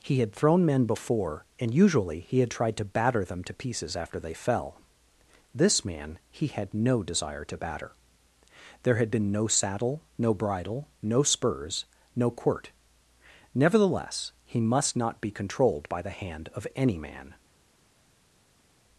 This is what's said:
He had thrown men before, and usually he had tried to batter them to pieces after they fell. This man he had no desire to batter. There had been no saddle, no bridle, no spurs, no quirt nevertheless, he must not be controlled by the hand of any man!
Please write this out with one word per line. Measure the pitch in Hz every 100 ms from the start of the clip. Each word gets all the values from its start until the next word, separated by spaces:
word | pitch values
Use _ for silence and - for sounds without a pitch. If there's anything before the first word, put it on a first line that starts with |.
He | - 131
had | 110
thrown | - 151 180
men | 170 135
before, | 117 107 - 117 85 76 - -
and | 117
usually | 127 202 147 90 78
he | - 127
had | 123
tried | - 113 107
to |
batter | 101 117 120 117
them | 92 90
to | 87
pieces | 95 127 113 80
after | 85 82 90
they | 80
fell. | 80 - 113 69 - _ _ _ _ _ _ _
This | 113 190 -
man | 101 80 76 87 _
he | - 151
had | - 95
no | 107 117 123
desire | 90 82 76 73
to | 73 87
batter. | 82 76 - _ _ _ _ _ _ - - -
There | 127
had | 117 113
been | 113 104
no | 104 110
saddle, | - 101 98 120 151 _ -
no | 117
bridle, | 98 104 95 87 123 147 _
no | 107 120
spurs, | 143 - 123 69 76 - - _ _
no | 120 120
quirt | 120 147 113 - _ _ _ _ _ - - _
nevertheless, | 120 160 220 196 110 - - - _
he | _ 123
must | 113 127 -
not | 123 117 -
be | 107
controlled | - 101 - 127 76 -
by | 85
the | 95
hand | - 95 78 80
of | - -
any | - 135 85
man! | 73 69 67 - _ _ _ _ _ _ _ _ _ _ _ _ _ _ _